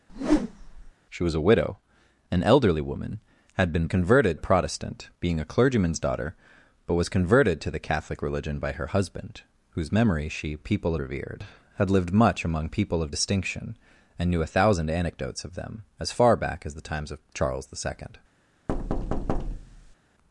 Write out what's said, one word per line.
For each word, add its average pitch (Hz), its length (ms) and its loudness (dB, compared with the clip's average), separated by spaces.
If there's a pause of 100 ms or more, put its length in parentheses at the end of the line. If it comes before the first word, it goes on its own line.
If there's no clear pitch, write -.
(1080)
She - 140 -6
was 82 100 2
a 80 80 0
widow, 92 380 2 (500)
an 87 140 0
elderly 101 380 4
woman; 69 380 -8 (340)
had 90 180 0
been 82 160 0
converted 92 520 4
a 73 40 -6
Protestant, - 720 0 (100)
being 85 200 0
a 73 60 -4
clergyman's 110 540 2
daughter, 65 340 -2 (540)
but 87 80 2
was 85 120 2
converted 92 520 4
to - 100 -6
the 73 80 -6
Catholic 76 420 -4
religion 73 380 -4
by 71 140 -4
her - 160 -6
husband, - 540 -4 (280)
whose 78 220 -4
memory 95 360 2
she 76 340 -6
people 87 360 -2
revered; 67 460 -8 (320)
had 98 160 0
lived 92 220 2
much 110 320 4
among 80 240 -2
people 90 340 -2
of 73 80 -4
distinction, - 680 -4 (420)
and 87 120 2
knew 85 120 2
a 80 100 -4
thousand 92 380 4
anecdotes 80 520 -4
of 85 120 -14
them - 300 -12 (140)
as - 140 -6
far 120 240 6
back 71 300 -6
as 73 80 -8
the 78 80 -14
times 76 280 -8
of 73 100 -12 (120)
Charles 67 360 -4
the - 80 -18
Second. - 420 -10 (2000)